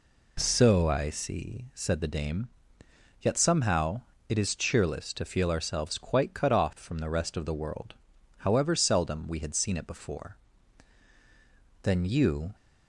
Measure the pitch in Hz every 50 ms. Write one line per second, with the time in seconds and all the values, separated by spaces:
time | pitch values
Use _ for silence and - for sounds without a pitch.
0 | _ _ _ _ _ _ _ - - - - - 123 117 101 90 85 80 71 71
1 | 76 76 - - - - 98 87 71 - - 127 123 - _ - - - 92 76
2 | 82 76 73 76 73 73 78 92 123 - - _ _ _ _ _ - _ _ _
3 | _ _ _ _ - - - - - - 175 165 123 107 87 80 78 80 95 123
4 | - _ _ _ _ - 110 110 101 - - - - - - 120 95 80 69 65
5 | - - - - 98 - - 92 92 85 82 80 - - - 78 76 82 - -
6 | - - - 127 143 - _ - - 143 120 101 82 76 - - - - 87 80
7 | 80 78 80 82 82 - - 90 78 82 80 73 76 78 - - - - - _
8 | _ _ _ _ - _ _ _ - 98 107 131 147 160 165 - - - 113 90
9 | 85 - 78 80 82 82 82 78 78 76 73 - - - 92 78 - - - -
10 | - - 73 - 80 - - _ _ _ _ _ _ _ _ - - _ _ _
11 | _ _ _ _ _ _ _ _ _ _ _ _ _ _ _ _ - 101 95 90
12 | 90 92 113 147 139 92 71 71 78 98 - _ _ _ _ _ _